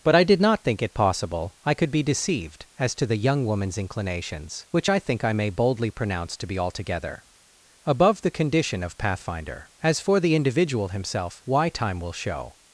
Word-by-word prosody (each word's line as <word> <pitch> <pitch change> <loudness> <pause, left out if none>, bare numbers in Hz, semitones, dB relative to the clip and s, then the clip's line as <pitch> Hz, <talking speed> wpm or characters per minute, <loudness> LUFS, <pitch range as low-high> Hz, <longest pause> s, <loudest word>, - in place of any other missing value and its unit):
But 160 0 +6
I 175 - +10
did 195 0 +6
not 215 0 +5
think 120 -6 0
it 115 - -2
possible 85 -4 0
I 150 0 +2
could 170 - 0
be 155 -1 +2
deceived 135 - -2
as - - 0
to - - 0
the 115 - 0
young 135 +4 +2
woman's 100 -4 -2
inclinations, 90 -5 -6
which 170 +3 +2
I 195 0 +5
think 130 - -3
I 110 -1 +2
may 105 -1 0
boldly 120 +2 +1
pronounce 95 -7 -4
to - - -7
be 95 - -6
altogether 90 0 -5 0.6
above 190 +3 +5
the 185 - +2
condition 155 - 0
of 85 0 -9
Pathfinder. 90 -6 -5
As 160 -2 +3
for 200 0 +3
the 170 -3 +4
individual 135 - +1
himself 95 -2 -5
why, 140 +6 +3
time 105 - -3
will 85 0 -8
show." 65 -6 -7
115 Hz, 195 wpm, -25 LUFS, -, 0.6 s, I